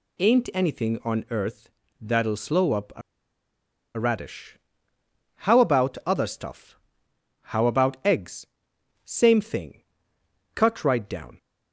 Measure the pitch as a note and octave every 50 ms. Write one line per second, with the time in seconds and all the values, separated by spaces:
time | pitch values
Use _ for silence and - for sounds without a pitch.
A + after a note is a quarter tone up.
0 | _ _ _ - F3+ G#3+ B3 B3+ A#3+ - - F#3 F#3 D#3+ - - A#2 A2+ A2+ A2
1 | - A#2 A2 A2+ A2 _ A#2+ G#2+ G2 G#2+ - _ _ _ _ _ _ _ _ _
2 | A2+ G#2 A#2 A2+ A2+ A2 G#2+ G#2+ - - D3+ F3+ F#3 D#3 A2 G#2 G2+ - - -
3 | - _ _ _ _ _ _ _ _ _ _ _ _ _ _ _ _ _ _ A2+
4 | A2 A#2+ A#2 F#2 E2 - - - - - - _ _ _ _ _ _ _ _ _
5 | _ _ _ _ _ _ _ _ - F#3+ A3+ B3+ A#3+ D#3+ D3+ C3 B2+ C3 - -
6 | _ - F#3+ D#3 A#2 G2 - - - C2+ - - _ _ _ _ _ _ _ _
7 | _ _ _ _ _ _ _ _ _ - - A2 A#2 A#2+ A2+ C3+ C3 C3 - -
8 | - G3+ F3+ A2 F2+ - - - - _ _ _ _ _ _ _ _ _ _ _
9 | _ - - - A#3+ A#3 A#3 A3 - - - G#2+ E2 C#2 - _ _ _ _ _
10 | _ _ _ _ _ _ _ _ _ _ _ - A3 A3+ A3+ - - C#3+ B2+ B2
11 | G#2+ _ - E2 C#2+ A#1 - - _ _ _ _ _ _